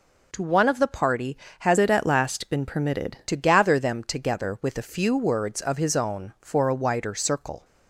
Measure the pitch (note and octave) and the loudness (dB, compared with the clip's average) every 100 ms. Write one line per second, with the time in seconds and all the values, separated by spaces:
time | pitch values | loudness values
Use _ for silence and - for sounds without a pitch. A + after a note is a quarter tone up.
0 | _ _ _ - E3 F3 A#3+ B3+ C4+ - | _ _ _ -10 2 4 4 2 -2 0
1 | C3+ B2 B2+ C#3+ - - F3+ F3 G3+ G#3+ | 0 0 -4 -8 -16 -4 2 4 4 2
2 | - C#3 C3 - - C#3+ C3+ D#3 D3 C#3+ | 4 2 2 -4 -4 -4 -2 -2 -2 -2
3 | - - - D3 D#3+ F3 G3 C#3+ B2+ A#2 | -6 -8 -8 -2 4 4 6 2 2 -4
4 | - C3+ C3 A2 G2 G2+ C3+ A#2+ - - | -8 -6 -4 -2 -4 -4 -6 -6 -8 -2
5 | G3+ C4 G#3+ A2+ G#2 - - C#3 D#3 D3+ | 0 0 0 0 -2 -4 -6 -2 0 0
6 | A2 G2+ F#2+ - - D3+ C3+ C3 B2+ A#2+ | -2 -6 -10 -16 -4 0 0 0 -2 -2
7 | G#2+ G#2 - C#3+ - - _ _ | -4 -6 -4 -4 -6 -14 _ _